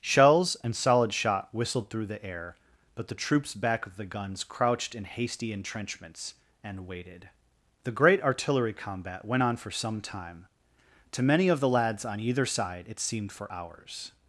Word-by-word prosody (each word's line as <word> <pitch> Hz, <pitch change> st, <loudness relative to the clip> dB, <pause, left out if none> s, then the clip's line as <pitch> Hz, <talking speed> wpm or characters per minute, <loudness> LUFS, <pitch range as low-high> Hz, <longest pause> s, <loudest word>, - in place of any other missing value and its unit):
Shells 150 Hz, +6 st, +7 dB
and 115 Hz, -1 st, -3 dB
solid 120 Hz, -4 st, +4 dB
shot 105 Hz, -3 st, 0 dB
whistled 120 Hz, -1 st, -3 dB
through 110 Hz, -1 st, -5 dB
the 105 Hz, +1 st, -9 dB
air, 85 Hz, -2 st, -10 dB, 0.4 s
but -, -, -9 dB
the -, -, -8 dB
troops 145 Hz, -1 st, 0 dB
back 115 Hz, +2 st, -1 dB
of 95 Hz, -1 st, -18 dB
the 110 Hz, -, -9 dB
guns 95 Hz, 0 st, -7 dB
crouched 120 Hz, +2 st, -1 dB
in 105 Hz, -4 st, -10 dB
hasty 115 Hz, +1 st, -5 dB
entrenchments, 100 Hz, +1 st, -9 dB, 0.3 s
and 95 Hz, -3 st, -11 dB
waited. 90 Hz, 0 st, -14 dB, 0.5 s
The 125 Hz, -, -4 dB
great 165 Hz, -, +7 dB
artillery 130 Hz, -4 st, +1 dB
combat 95 Hz, -1 st, -10 dB
went 125 Hz, +3 st, +2 dB
on 120 Hz, -1 st, +2 dB
for -, -, -12 dB
some 110 Hz, -2 st, -4 dB
time. 85 Hz, -4 st, -12 dB, 0.7 s
To -, -, -4 dB
many 155 Hz, +8 st, +5 dB
of 170 Hz, -5 st, +4 dB
the 135 Hz, -, +3 dB
lads 115 Hz, -3 st, +1 dB
on 105 Hz, -2 st, -6 dB
either 125 Hz, +4 st, 0 dB
side 90 Hz, -4 st, -3 dB
it 110 Hz, -, -13 dB
seemed 105 Hz, -3 st, -3 dB
for 105 Hz, -1 st, -12 dB
hours. 85 Hz, -1 st, -11 dB
110 Hz, 175 wpm, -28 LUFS, 100-125 Hz, 0.7 s, Shells